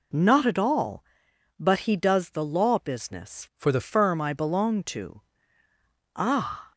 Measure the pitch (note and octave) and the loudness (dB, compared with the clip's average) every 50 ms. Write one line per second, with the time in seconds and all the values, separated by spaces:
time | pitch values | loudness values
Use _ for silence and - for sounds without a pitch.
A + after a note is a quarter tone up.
0 | _ _ - D3 F3 G#3 B3+ D4 C4+ B3 F3+ - G3 B3 D#4 B3+ - A2 F#2+ - | _ _ 0 2 4 6 6 6 4 2 2 2 0 2 2 0 -2 -4 -6 -12
1 | _ _ _ _ _ _ _ _ _ _ _ _ D#3 F#3 F#3+ - - A3+ G#3+ E3+ | _ _ _ _ _ _ _ _ _ _ _ _ 2 2 2 2 2 0 0 2
2 | - F#3+ F#3+ F#3+ F3 - _ D#3+ D3+ D3 D3+ F3 G3+ A#3+ A#3+ G3 _ C#3+ C3 A#2 | 4 2 2 2 0 -2 _ -6 -4 -2 0 0 2 2 2 0 _ -6 -8 -6
3 | - - - F2 F#2 - - - - _ _ _ - D3+ C3 B2+ - - - G#3+ | -8 -10 -10 -12 -12 -12 -14 -16 -16 _ _ _ -2 0 0 0 -4 0 2 2
4 | G#3 F#3+ E3+ D#3+ D3+ D3 D3 C#3 D#3 D#3 E3+ F#3+ G#3+ A3+ A3 G3+ E3+ - - A2 | 2 2 0 -2 -4 -4 -4 -4 -4 -2 0 0 0 0 -2 -2 -4 -6 -8 -8
5 | F#2+ - - G#2 _ _ _ _ _ _ _ _ _ _ _ _ _ _ _ _ | -10 -10 -14 -18 _ _ _ _ _ _ _ _ _ _ _ _ _ _ _ _
6 | _ _ _ - F3+ A3 D4 B3 E3+ - - - - - _ | _ _ _ -4 -2 0 0 -2 -2 -4 -8 -12 -16 -20 _